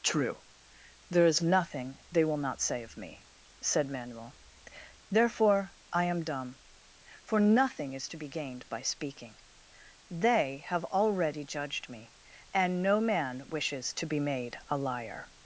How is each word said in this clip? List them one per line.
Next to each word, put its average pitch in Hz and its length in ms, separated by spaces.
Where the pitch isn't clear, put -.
"'True, 131 380
there 175 160
is 160 160
nothing 165 560
they 165 140
will 156 120
not 139 220
say 123 220
of 113 160
me,' 90 300
said 147 260
Manuel; 123 460
'therefore 208 640
I 175 120
am 175 180
dumb, 131 340
for 214 160
nothing 208 540
is 135 140
to 170 100
be 151 100
gained 135 400
by 117 140
speaking. 127 540
They 165 560
have 170 200
already 180 580
judged 143 440
me, 117 260
and 180 300
no 196 180
man 151 520
wishes 147 420
to - 140
be 151 120
made 135 380
a 147 80
liar.' 123 520